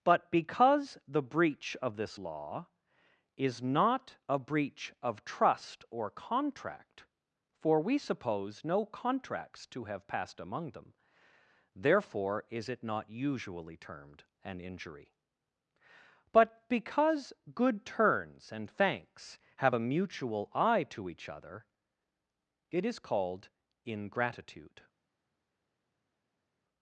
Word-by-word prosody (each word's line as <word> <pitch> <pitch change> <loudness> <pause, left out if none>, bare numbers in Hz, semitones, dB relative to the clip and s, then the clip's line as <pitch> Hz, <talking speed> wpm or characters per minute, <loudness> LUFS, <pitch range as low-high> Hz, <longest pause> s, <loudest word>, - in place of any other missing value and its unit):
But 175 0 +5
because 255 - +5
the 150 +3 +1
breach 150 +3 +1
of 125 -4 -2
this 110 -1 -6
law 75 -7 -9 0.7
is 130 -3 -1
not 215 - +3
a 140 +1 +2
breach 145 +3 -2
of - - -4
trust - - +2
or - - -4
contract, 270 +4 -5 0.5
(for 155 -1 +3
we 260 - +2
suppose 105 - -4
no 190 +8 +1
contracts 250 +5 -5
to - - -10
have - - -9
passed - - -5
among - - -7
them), - - -19 0.8
therefore 105 - +2
is 115 +1 -7
it 125 -1 -6
not 110 -2 -5
usually 105 - -5
termed 70 -2 -17 0.2
an 95 -2 -10
injury; 90 0 -13 1.2
but 225 0 +6
because 290 +4 +2 0.2
good 235 - +2
turns 80 - +2
and 110 -1 -9
thanks 180 - -1 0.2
have 130 -2 +5
a 120 - +2
mutual 125 - -2
eye - - +5
to 90 - -9
each 85 - -12
other, - - -14 1.1
it 180 +5 0
is 235 -1 -2
called 95 +2 -3 0.4
ingratitude. 115 +2 -5
135 Hz, 110 wpm, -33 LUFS, -, 1.2 s, but